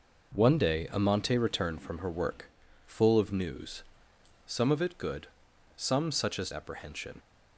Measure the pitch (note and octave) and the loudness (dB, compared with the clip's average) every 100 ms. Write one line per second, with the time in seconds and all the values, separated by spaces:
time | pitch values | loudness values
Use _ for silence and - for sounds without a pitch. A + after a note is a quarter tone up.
0 | _ _ _ G2 A#2 D#3 E2+ D#2+ E2+ G2+ | _ _ _ 4 6 6 2 0 -2 0
1 | G2+ G#2 - B2 A2+ - F2+ D#2+ - D#2+ | 2 2 2 0 0 0 -4 -4 -8 -6
2 | F#2 E2 E2 - - _ - - - - | -4 -2 -4 -4 -20 _ -20 -20 -20 4
3 | A2 A2+ F#2+ G2 F2 - - - - - | 6 6 2 -2 -4 -6 -12 -14 -16 -20
4 | _ _ - _ - - B2 D3 F3 - | _ _ -20 _ -12 0 2 2 -2 -4
5 | E2+ C#2+ - _ _ _ - - - C3 | -6 -6 -10 _ _ _ -20 -10 -2 0
6 | D#3+ C#3 G#2+ - F#2 D2 - - D#2 D2 | 0 -2 -2 -4 -6 -8 -10 -12 -12 -12
7 | - - _ _ _ | -12 -16 _ _ _